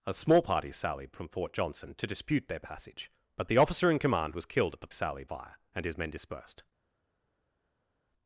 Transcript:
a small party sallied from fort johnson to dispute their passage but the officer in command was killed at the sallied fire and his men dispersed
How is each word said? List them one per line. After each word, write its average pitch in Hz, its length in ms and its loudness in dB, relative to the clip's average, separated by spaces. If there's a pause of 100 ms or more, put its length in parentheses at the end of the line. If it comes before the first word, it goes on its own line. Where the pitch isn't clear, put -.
a 98 120 -2
small 165 260 6
party 76 300 0
sallied 69 420 -6
from 87 140 -10
fort 87 260 -4
johnson 78 420 -4
to - 120 -4
dispute 123 400 -2
their 80 120 -6
passage - 520 -14 (240)
but - 120 -4
the 110 100 6
officer 165 340 6
in 151 80 2
command 82 340 2
was 82 140 -6
killed 92 260 0
at - 80 -16
the - 80 -16
sallied 69 420 -6
fire - 340 -12 (160)
and 87 100 -4
his 85 120 -4
men 82 140 -4
dispersed - 540 -12 (1600)